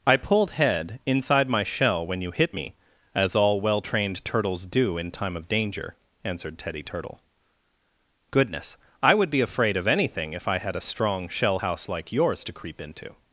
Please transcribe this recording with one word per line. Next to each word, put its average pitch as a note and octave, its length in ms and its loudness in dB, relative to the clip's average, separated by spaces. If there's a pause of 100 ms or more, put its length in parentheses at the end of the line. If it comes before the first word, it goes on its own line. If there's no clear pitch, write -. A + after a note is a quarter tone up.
"I C3+ 120 8
pulled G3+ 340 2
head G2+ 540 0
inside C3+ 420 2
my A2 160 2
shell F#2+ 420 0
when F2+ 160 -4
you F2 100 -4
hit D#3 240 0
me, D2+ 240 -10 (380)
as F#2+ 200 2
all G#2 260 4
well G#2 200 2
trained G2+ 440 -4
turtles F#2+ 420 -2
do G2 300 2
in E2+ 140 -4
time F#2 260 -4
of E2 120 -8
danger," G2+ 480 -2 (260)
answered E2+ 360 -6
Teddy D#2 240 -8
Turtle. - 400 -10 (1080)
"Goodness, G#2 460 2 (260)
I D3+ 120 8
would G3 160 2
be C#3+ 100 2
afraid G#2+ 360 2
of F2+ 100 0
anything G#2+ 460 0
if F2 140 -6
I F#2 120 0
had F#2 180 -4
a F#2 40 -2
strong F#2+ 480 -2
shell F#2+ 320 0
house F2+ 300 -2
like E2+ 240 -6
yours B2+ 340 0
to A2 60 -8
creep - 280 -12
into." - 360 -12 (160)